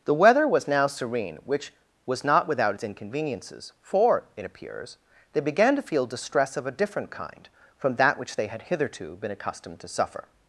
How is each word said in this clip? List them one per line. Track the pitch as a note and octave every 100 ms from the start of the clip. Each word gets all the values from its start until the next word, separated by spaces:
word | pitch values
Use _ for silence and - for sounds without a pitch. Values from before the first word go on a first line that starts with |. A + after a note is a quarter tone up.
The | -
weather | D3+ G#3 B3+ D4+
was | D#3+ D3
now | C#3+ C#3
serene, | - B2 A#2 F#2+ D#2
which, | - C#3+ - _ _ _
was | - B2
not | C#3+ D#3+ E3+
without | B2+ G#2+
its | G2+
inconveniences, | A2 G2+ G#2 C#3 D#3 G2+ - B1 - _
for, | - F#3+ A#3 C#3 - -
it |
appears, | F#2 - A#1 G#1+ - - _ _ _
they | D3+
began | D3 D3 A#3 C#4+
to |
feel | - D3 B2
distress | A#2+ - C#3+ C#3 -
of | C3
a |
different | B2 G3+ - A2+
kind | - E2 - - _ _ _
from | C#3 B2
that | C3+ -
which | B2+ -
they | G#2+
had | A2
hitherto | - E3+ B2+ - E2+ F2+
been | G#2+
accustomed | G2 - - F#2+ E2+
to | -
suffer. | - G2+ - - _